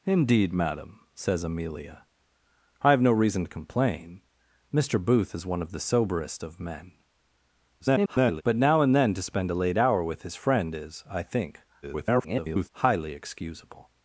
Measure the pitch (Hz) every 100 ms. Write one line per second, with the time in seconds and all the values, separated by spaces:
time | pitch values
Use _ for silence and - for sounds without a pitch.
0 | - 190 120 117 95 90 82 73 - -
1 | _ - - 87 82 82 82 73 76 78
2 | _ _ _ _ _ _ _ _ 143 135
3 | 123 110 110 98 85 - 76 123 131 78
4 | 82 90 _ _ _ _ _ 147 143 110
5 | 90 123 98 85 90 87 82 82 - 120
6 | 104 87 76 - 82 87 85 76 87 _
7 | _ _ _ _ _ _ _ _ - 135
8 | 202 - 127 78 - 113 139 160 139 135
9 | 120 95 - 98 92 87 90 92 120 104
10 | 82 80 85 - 139 127 85 80 76 -
11 | - 95 85 123 80 - _ _ 71 76
12 | - 127 78 110 165 101 87 - 127 98
13 | 78 71 - - 82 78 - - - _